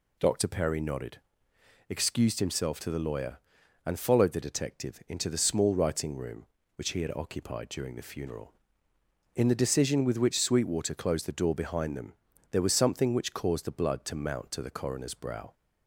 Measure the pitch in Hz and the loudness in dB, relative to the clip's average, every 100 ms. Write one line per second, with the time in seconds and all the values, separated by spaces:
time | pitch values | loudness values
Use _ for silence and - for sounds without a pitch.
0 | _ _ 87 - 92 92 82 78 78 67 | _ _ 2 2 -2 0 0 0 -2 -4
1 | 62 - _ _ _ _ _ _ _ 90 | -8 -14 _ _ _ _ _ _ _ -2
2 | - - 113 - 92 - 85 73 - 82 | 0 4 2 2 -2 0 -2 -2 -4 -2
3 | 80 71 64 - _ _ _ _ - 90 | 0 -2 -4 -8 _ _ _ _ -6 -4
4 | - 123 92 80 73 - 69 _ 67 - | 4 6 6 2 -6 -6 -6 _ -10 -10
5 | - 92 90 78 - 104 101 92 80 - | -12 -6 -4 0 0 4 2 4 2 0
6 | 80 67 62 55 - _ _ - - 92 | -6 -6 -8 -10 -16 _ _ -8 -4 -2
7 | 80 - - - - 58 - - 65 60 | -4 -4 -6 -8 -8 -10 -8 -8 -8 -10
8 | - - 67 55 53 _ _ _ _ _ | -12 -10 -10 -10 -14 _ _ _ _ _
9 | _ _ _ - 120 117 123 - 139 143 | _ _ _ 2 2 4 4 4 4 4
10 | 127 117 120 - - 123 98 82 - 76 | 2 4 2 2 2 2 2 -2 -2 -4
11 | 92 82 - 76 87 78 80 85 78 67 | 0 0 -2 0 0 2 -2 -2 -2 -4
12 | 55 - _ _ _ 95 95 - 127 - | -10 -16 _ _ _ 2 4 4 2 4
13 | 127 120 - - 95 82 - - 80 69 | 2 2 -2 -2 0 0 -2 -2 -2 -2
14 | - 78 73 67 - - 64 - 71 65 | -6 -4 -4 -4 -6 -8 -8 -6 -6 -6
15 | 64 - 62 55 - _ _ _ | -8 -8 -8 -8 -12 _ _ _